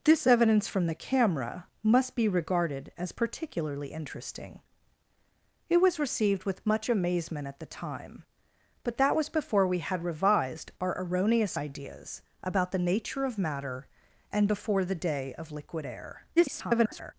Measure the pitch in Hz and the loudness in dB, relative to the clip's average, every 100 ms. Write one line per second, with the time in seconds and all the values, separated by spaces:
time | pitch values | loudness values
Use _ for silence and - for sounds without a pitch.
0 | - 311 - 240 220 214 - 196 170 160 | 6 4 6 6 6 4 2 0 0 -2
1 | - 262 220 156 117 - - _ 214 240 | -2 2 2 2 -4 -8 -14 _ 4 4
2 | 247 - 220 180 156 180 170 139 147 - | 4 0 2 2 2 0 0 -2 -8 -6
3 | 175 - 233 - 311 - 151 143 147 160 | -8 -2 -4 -2 -6 -4 -4 -4 -6 -8
4 | 147 - - - 95 - _ _ _ _ | -8 -10 -10 -12 -14 -16 _ _ _ _
5 | _ _ _ _ _ _ _ 349 370 339 | _ _ _ _ _ _ _ 4 4 2
6 | 285 - 208 190 202 185 214 214 - 220 | -4 0 0 2 -2 -2 0 0 0 0
7 | 175 175 160 151 139 - 139 - 160 - | 2 0 -2 -6 -8 -10 -14 -10 -8 -8
8 | - - - _ _ _ _ _ - 233 | -10 -16 -20 _ _ _ _ _ -8 0
9 | 269 302 302 320 - 202 185 180 151 180 | 2 2 0 -2 2 2 4 0 -2 -4
10 | 170 156 190 202 131 160 - - 185 - | -2 0 2 4 0 -6 -14 -6 -4 -2
11 | 180 180 208 233 208 156 147 143 139 101 | -2 0 2 2 0 -2 -6 -8 -10 -12
12 | - - _ _ 185 185 180 180 175 208 | -14 -16 _ _ -2 -2 0 0 0 0
13 | - 269 269 214 170 139 139 127 - _ | -2 -4 -4 -2 -2 -2 -6 -10 -12 _
14 | _ _ _ 208 208 208 - 196 180 175 | _ _ _ 0 2 2 0 0 0 -2
15 | 170 143 135 - 156 151 - 160 139 - | -2 -2 -4 -8 -8 -10 -6 -8 -6 -10
16 | - - _ 330 339 - - 226 220 - | -12 -16 _ 2 2 -2 0 4 4 0
17 | - | -12